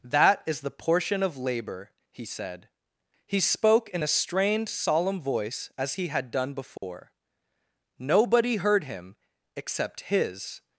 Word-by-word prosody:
"That 145 +10 +5
is 155 -1 -3
the 140 0 -5
portion 180 +4 0
of 185 -7 -1
labor," 115 -6 -5 0.2
he - - -12
said. 90 0 -9 0.6
He 200 - 0
spoke 220 +4 +4
in 175 -3 -3
a 150 - -1
strained, 195 +8 +2
solemn 185 +3 0
voice, 130 -6 -4
as 135 0 -2
he 180 -2 -3
had 130 -5 -3
done 130 +2 -2
before. 95 -9 -11 0.9
Nobody 230 - +3
heard 205 -1 +3
him 95 -7 -11 0.4
except - - -5
his 95 +1 -2
150 Hz, 140 wpm, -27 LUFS, 130-195 Hz, 0.9 s, That